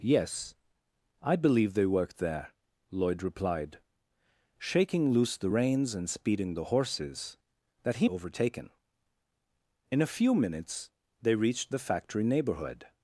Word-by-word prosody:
"Yes, -, -, +1 dB, 0.7 s
I 175 Hz, -, +3 dB
believe 120 Hz, -, +4 dB
they 100 Hz, -2 st, +4 dB
worked 95 Hz, -2 st, 0 dB
there," 80 Hz, -5 st, -4 dB, 0.4 s
Lloyd 90 Hz, -1 st, -1 dB
replied, 90 Hz, -5 st, -3 dB, 0.8 s
shaking 175 Hz, -5 st, +2 dB
loose 120 Hz, 0 st, +3 dB
the 95 Hz, -, -2 dB
reins 130 Hz, +3 st, +2 dB
and 90 Hz, -3 st, -6 dB
speeding 100 Hz, -5 st, -1 dB
the 80 Hz, -1 st, -5 dB
horses, 80 Hz, -, -2 dB, 0.5 s
that -, -, -1 dB
he -, -, +5 dB
overtaken. 90 Hz, +7 st, -2 dB, 1.2 s
In 140 Hz, +4 st, +4 dB
a 155 Hz, -, +2 dB
few 245 Hz, +2 st, +3 dB
minutes 80 Hz, -, -2 dB, 0.3 s
they 115 Hz, -1 st, +4 dB
reached 115 Hz, +3 st, 0 dB
the 135 Hz, -, -2 dB
factory 110 Hz, -3 st, -3 dB
neighborhood. 125 Hz, -, -1 dB
105 Hz, 130 wpm, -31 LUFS, 90-130 Hz, 1.2 s, he